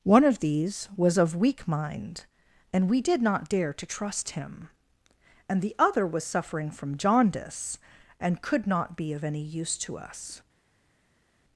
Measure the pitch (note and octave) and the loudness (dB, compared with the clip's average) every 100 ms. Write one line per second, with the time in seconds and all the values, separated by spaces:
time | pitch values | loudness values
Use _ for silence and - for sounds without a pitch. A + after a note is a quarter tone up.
0 | F#3 A3 D4 A3 D#3 D3+ F3 - - G3 | 8 8 8 4 0 0 -2 -6 -12 2
1 | F3 F3 E3 E3+ A#3+ C4+ - D3+ D3+ A3 | 4 6 4 4 2 2 -4 -2 -4 -8
2 | G#3 E3 - _ _ _ _ F#3+ F#3 B3+ | -10 -14 -18 _ _ _ _ 0 2 2
3 | B3 F4 A3 G3 D#3+ G3 D#3+ - - - | 2 2 2 0 -2 -2 -2 -6 -12 -8
4 | G3+ - - D#3+ C#3 - D#3+ _ _ _ | -6 -6 -8 -10 -10 -14 -18 _ _ _
5 | _ _ _ _ - F#3+ G3+ - F4 E4 | _ _ _ _ -2 -2 -2 2 4 4
6 | F#3 E3 - F3+ - D#3+ D3+ - C#3 C#3+ | 0 -2 -2 -4 -2 -6 -6 -8 -8 0
7 | G3 A#3+ A3 - - - - - _ - | 4 6 4 2 -10 -12 -12 -12 _ -20
8 | - _ F3 F3 - D4 G3+ F3+ - E3+ | -20 _ -2 -2 0 -2 0 -2 -2 -6
9 | D#3 D3 D3+ D3+ D3+ D#3+ D#3+ - - D#2 | -6 -4 -4 -4 -6 -6 -6 -6 -8 -10
10 | - - - - _ _ _ _ _ _ | -12 -14 -16 -18 _ _ _ _ _ _
11 | _ _ _ _ _ | _ _ _ _ _